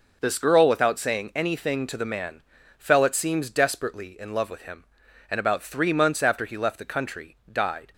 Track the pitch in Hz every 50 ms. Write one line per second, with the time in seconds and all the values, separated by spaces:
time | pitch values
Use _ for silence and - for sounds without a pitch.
0 | _ _ _ _ - 123 - - - 147 170 165 165 139 117 - 120 117 - -
1 | - 127 113 104 101 107 _ 147 165 175 170 151 - 156 139 135 131 123 - 113
2 | 117 113 110 98 92 85 80 80 _ _ _ _ _ _ _ _ - - 147 139
3 | 135 131 - - - 160 160 160 143 120 110 147 139 135 - - 135 120 - 104
4 | 98 92 92 - 104 104 107 110 110 98 90 - - - 87 82 _ _ _ _
5 | _ _ _ - - _ 101 110 104 110 104 90 - - - 131 160 175 160 151
6 | 156 156 151 - 143 123 117 - 117 - 113 107 113 110 - - 101 - - 139
7 | 135 - - 90 80 80 _ _ _ - 113 117 104 92 80 82 - - _